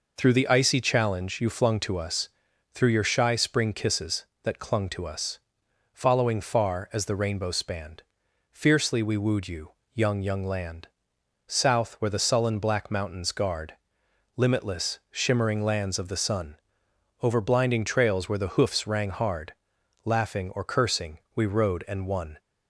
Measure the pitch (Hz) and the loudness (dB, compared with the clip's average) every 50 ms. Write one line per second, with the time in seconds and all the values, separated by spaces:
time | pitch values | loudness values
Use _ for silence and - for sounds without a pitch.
0 | _ _ _ - - 131 120 127 131 - 127 127 135 - - 131 - - - 120 | _ _ _ 2 4 4 6 4 4 4 4 4 4 4 0 0 0 2 2 2
1 | 110 104 92 90 92 92 - - 120 110 - - 127 117 110 104 - - 95 87 | 2 2 0 -2 -4 -6 -4 -2 -2 -2 2 2 2 2 4 0 -2 -2 -4 -4
2 | 80 82 - - - - _ _ _ _ _ _ _ _ _ - 131 120 113 110 | -4 -4 -4 -6 -6 -8 _ _ _ _ _ _ _ _ _ 2 4 4 4 4
3 | 104 - - - 120 120 120 110 - - - 131 117 110 104 - - 113 - - | 2 2 2 2 2 2 2 0 -2 0 0 0 0 0 -2 -2 -2 -2 -2 -2
4 | 85 82 - - - _ _ _ _ 113 107 _ - - 120 107 98 90 - - | -4 -4 -6 -6 -6 _ _ _ _ -6 -6 _ -4 -2 -2 -2 0 -4 -6 -8
5 | 90 85 82 - - - - - _ _ _ _ _ _ _ _ _ _ _ - | -8 -8 -6 -6 -8 -8 -8 -12 _ _ _ _ _ _ _ _ _ _ _ 0
6 | - 131 127 127 123 120 113 104 - - - 117 107 95 90 90 101 - - 110 | 2 4 4 4 4 2 0 -2 -4 0 2 2 2 2 0 -4 -6 -4 -4 -4
7 | 101 - 104 95 104 101 101 95 95 90 85 - - - 92 82 78 76 80 - | -2 -2 -2 0 0 0 0 -2 -4 -4 -4 -4 -6 -6 -8 -8 -10 -12 -16 -20
8 | _ _ _ _ _ _ _ _ _ _ _ - - 151 151 147 - - - 120 | _ _ _ _ _ _ _ _ _ _ _ 0 4 4 4 4 4 0 0 0
9 | 110 104 107 104 101 107 107 104 92 - 85 80 78 - _ _ _ _ _ 113 | 0 0 0 0 2 2 0 0 -2 -6 -10 -10 -12 -16 _ _ _ _ _ 0
10 | 110 104 101 101 95 101 98 98 95 95 95 92 90 82 82 82 - _ _ _ | 0 0 0 0 -2 -2 -2 -2 -2 -4 -4 -4 -6 -8 -10 -14 -18 _ _ _
11 | _ _ _ _ _ _ _ _ _ _ - - - 139 123 117 113 - - _ | _ _ _ _ _ _ _ _ _ _ -4 2 4 4 4 4 0 -2 -4 _
12 | 110 104 101 98 - - 131 117 117 113 110 104 98 110 107 101 - - 104 98 | -2 -2 0 0 0 2 2 2 2 2 0 0 0 0 0 0 -2 -2 -4 -4
13 | 101 90 87 92 85 - - - 104 95 87 80 80 - - _ _ _ _ _ | -4 -4 -8 -6 -6 -6 -2 -2 -2 -2 -2 -4 -8 -12 -14 _ _ _ _ _
14 | _ _ _ _ _ _ _ - 120 127 127 - - 104 92 85 - - - - | _ _ _ _ _ _ _ 0 2 2 2 0 -2 -4 -6 -4 -4 -6 -6 -8
15 | _ _ - - - - 127 120 113 110 107 107 104 107 107 104 101 95 90 - | _ _ -6 -4 0 2 2 2 2 0 0 0 0 0 0 0 -2 -4 -4 -6
16 | 92 87 98 - - - 107 95 82 76 76 _ _ _ _ _ _ _ _ _ | -6 -6 -4 -4 -2 -2 -2 -4 -4 -10 -14 _ _ _ _ _ _ _ _ _
17 | _ _ _ _ - 120 110 120 98 127 123 123 127 127 120 113 107 - - 135 | _ _ _ _ 0 2 2 2 2 2 2 2 4 2 2 0 0 0 2 4
18 | 123 110 95 95 90 - 104 98 101 92 - - 139 - - - - 107 107 107 | 4 4 2 0 0 -2 -2 -2 -2 0 2 2 2 2 2 -4 -2 -2 -2 -2
19 | 104 98 92 - 120 107 87 80 78 - - _ _ _ _ _ _ _ _ _ | -2 -4 -4 -2 -2 -2 -2 -4 -8 -12 -18 _ _ _ _ _ _ _ _ _
20 | _ 110 113 113 110 - - 104 92 92 - 101 92 - - 135 123 107 - - | _ 0 0 0 0 -2 -4 -6 -6 -4 -6 -8 -8 -2 0 0 2 2 0 -2
21 | 87 80 78 - _ _ _ - 110 101 98 113 110 101 90 87 - - 101 98 | -4 -8 -12 -18 _ _ _ -2 -2 0 2 2 2 2 0 -2 -6 -8 -6 -6
22 | 92 92 98 92 82 78 78 - _ _ _ _ _ | -4 -4 -4 -4 -6 -8 -14 -20 _ _ _ _ _